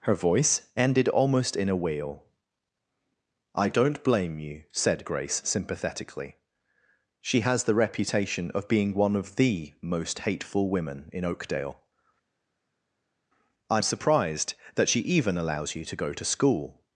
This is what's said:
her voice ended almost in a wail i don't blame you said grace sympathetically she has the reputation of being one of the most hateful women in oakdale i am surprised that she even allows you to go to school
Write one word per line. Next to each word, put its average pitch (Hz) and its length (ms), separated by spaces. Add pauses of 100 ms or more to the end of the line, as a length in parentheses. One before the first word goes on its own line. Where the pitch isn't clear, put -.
her 107 100
voice 90 600
ended 131 340
almost 127 460
in 98 140
a 95 60
wail 76 480 (1300)
i 101 160
don't 139 340
blame 92 360
you 76 320
said - 340
grace 73 400
sympathetically - 920 (840)
she - 220
has 123 240
the 107 100
reputation 101 800
of 101 120
being 101 280
one 101 200
of 98 200
the 101 440
most 85 400
hateful 98 520
women 78 400
in 90 140
oakdale 69 560 (1900)
i 110 100
am 107 80
surprised 101 720 (200)
that - 140
she 120 120
even 110 380
allows 76 380
you 80 80
to 87 200
go 73 80
to - 120
school 95 580 (120)